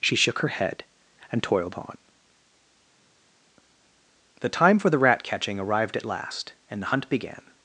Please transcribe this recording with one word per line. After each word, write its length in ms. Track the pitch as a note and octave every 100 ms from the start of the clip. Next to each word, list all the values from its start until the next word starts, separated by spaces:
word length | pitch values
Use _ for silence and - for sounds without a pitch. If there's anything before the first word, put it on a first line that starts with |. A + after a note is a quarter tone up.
She 140 | -
shook 240 | A#2+ - -
her 80 | D3
head 340 | - F#2 - - _ _ _ -
and 120 | A#2+
toiled 320 | - G2 F2
on. 220 | - - - _ _ _ _ _ _ _ _ _ _ _ _ _ _ _ _ _ _ _ _ _ _ _ _
The 80 | B2+
time 300 | - F3 G#3
for 120 | F#3+
the 80 | D3+
rat 240 | C3 A#2+
catching 360 | - G2 - G2
arrived 380 | G2 G#2+ A2 A2+
at 80 |
last, 480 | A2 F#2 - - - - _
and 100 | G#2
the 120 | F#2
hunt 180 | C3+ -
began. 320 | B2+ E2 - - _